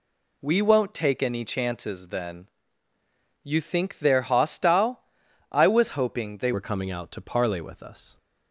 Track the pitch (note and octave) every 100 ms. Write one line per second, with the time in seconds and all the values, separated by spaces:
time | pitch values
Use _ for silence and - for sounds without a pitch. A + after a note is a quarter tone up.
0 | _ _ _ _ C#3+ F#3 G#3 G#3+ G3+ -
1 | D3+ C3+ B2+ A#2+ A2+ - B2 A#2 A2 F#2
2 | F2+ G2 F2 F2 F#2+ _ _ _ _ _
3 | _ _ _ _ C#3+ D#3 - F3 F#3+ -
4 | D3 C3 B2 B2 D3+ - F3 F3 A3+ B3+
5 | _ _ _ _ _ C#3+ E3+ A3+ A3+ D3
6 | B2+ B2 G#2+ G#2 B2+ G#2 - G2 F#2+ F2
7 | E2+ - - A#2+ A#2+ F2+ - - - -
8 | - - _ _ _